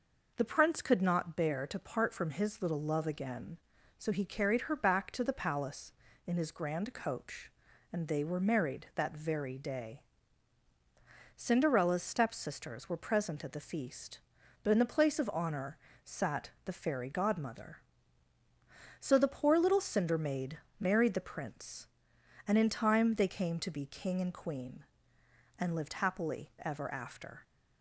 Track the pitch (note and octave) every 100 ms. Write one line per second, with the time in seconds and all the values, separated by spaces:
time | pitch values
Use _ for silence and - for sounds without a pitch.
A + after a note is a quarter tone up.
0 | _ _ _ - A3+ - D#4+ D#4 - G#3+
1 | F#3 F3 E3+ D#3+ D#3+ C3+ C#3 F#3 - -
2 | A3 - E3 C3+ G#3 - F3 D3 D3+ D#3
3 | D#3 D3+ C3 A#2+ - E3 _ _ _ _
4 | - F3+ F#3+ - G3+ A#3+ - D4+ G3 F#3
5 | - - B3 - F3 C#3+ C3+ - - _
6 | - - - F3 D#3+ - D3+ D#3+ A3 -
7 | - C3 - - - _ _ - _ F3
8 | D#3 D3 D3+ F3+ G3 A3+ D#3 C3 - -
9 | C#3+ D3+ D#3 D#3 C3+ C3 C#3 C3 A2+ C#3
10 | _ _ _ _ _ _ _ _ _ _
11 | - - - - - A#3+ D4+ A#3 F3 F3
12 | - - A3+ - D#3+ - C#3+ A2+ - E3
13 | - G#3+ G3+ D3 C#3+ D3+ - E3 B2+ -
14 | - - _ _ - _ G#3 G#3+ A#3+ -
15 | D4+ D#4 A#3+ E3 E3+ D3 C3+ - - -
16 | - - F3 C#3+ - _ - F3+ E3+ C3
17 | B2+ D3+ G3 F#3+ B2 A2 - - _ _
18 | _ _ _ _ _ _ _ - - -
19 | - C4+ C4+ - D4 E4 F4 G4 - G#3
20 | E3+ E3 D3+ C3+ C3 D#3 _ _ F3+ G#3+
21 | A#3+ F3+ - - B2 - - - - _
22 | _ _ _ - - G#3+ A3 - A3 A3
23 | A#3 A3 F#3+ - F3 E3+ F3+ D3+ D3 -
24 | F#3+ F#3 F3+ F3 F3 C3+ B2+ C#3+ - _
25 | _ _ _ _ _ - F3+ E3 D3+ -
26 | F#3 - D#3+ C3 D3 - D#3+ C#3+ C#3+ C3+
27 | A#2+ - - - - _ _ _